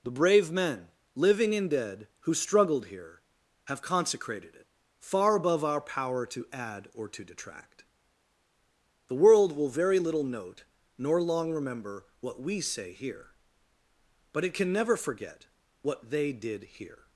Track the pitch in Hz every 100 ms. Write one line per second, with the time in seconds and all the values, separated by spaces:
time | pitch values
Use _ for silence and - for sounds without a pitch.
0 | 123 123 175 208 165 180 175 107 85 _
1 | _ 127 180 208 220 214 185 143 110 98
2 | 107 _ - 160 - 208 190 139 95 95
3 | 82 87 _ _ _ _ - 139 - 180
4 | 165 - - 104 85 - - _ _ _
5 | - 190 208 208 175 165 151 147 - -
6 | 131 127 120 123 - 135 113 101 101 117
7 | 107 - 90 87 - 78 - _ _ _
8 | _ _ _ _ _ _ _ _ _ _
9 | _ 127 202 214 196 147 143 127 180 190
10 | 165 160 135 117 90 - - _ _ -
11 | 135 170 170 165 165 160 139 120 101 101
12 | - _ 123 120 139 202 135 - 92 98
13 | 131 98 - _ _ _ _ _ _ _
14 | _ _ _ 156 175 160 185 196 226 214
15 | - 107 92 - - _ _ _ 139 143
16 | 113 147 147 123 113 104 - - 90 -
17 | _